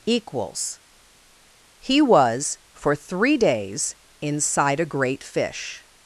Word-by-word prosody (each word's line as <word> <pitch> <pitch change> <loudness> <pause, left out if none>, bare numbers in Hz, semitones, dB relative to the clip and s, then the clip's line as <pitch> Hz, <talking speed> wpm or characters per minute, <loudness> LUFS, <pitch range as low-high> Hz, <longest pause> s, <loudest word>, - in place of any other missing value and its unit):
Equals 230 +1 -3 1.0
He 270 +3 +3
was 145 - +4
for 145 -1 -1
three 190 - +1
days 100 - 0 0.2
inside 145 -1 +1
a 170 - +1
great 135 -3 -2
fish. - - -6
150 Hz, 100 wpm, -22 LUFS, 140-230 Hz, 1.0 s, was